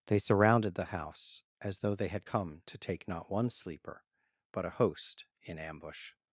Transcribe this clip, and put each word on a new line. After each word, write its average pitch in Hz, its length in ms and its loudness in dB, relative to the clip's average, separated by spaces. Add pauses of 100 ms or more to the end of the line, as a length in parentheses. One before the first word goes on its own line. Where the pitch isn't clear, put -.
They 104 100 6
surrounded 107 580 6
the 90 100 -2
house - 580 -6 (180)
as 101 180 -4
though 104 160 0
they 98 120 -2
had 95 200 -4
come 85 420 -2
to - 120 -12
take - 300 -6
not 85 220 -6
one 113 200 2
sleeper - 540 -8 (480)
but 90 140 -2
a 90 60 -4
host - 560 0 (140)
in - 180 -12
ambush. 78 560 -12 (180)